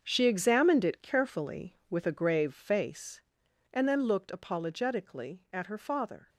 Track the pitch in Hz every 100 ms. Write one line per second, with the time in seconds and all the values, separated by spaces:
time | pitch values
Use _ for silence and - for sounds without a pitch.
0 | - - 247 196 233 240 330 302 180 -
1 | - 262 262 - 147 - - _ _ 170
2 | 170 147 170 160 151 - - 208 127 151
3 | - - _ _ _ _ _ 254 269 277
4 | 247 196 - 185 - 175 165 160 247 240
5 | - 131 123 185 _ 185 185 214 - 285
6 | 226 - _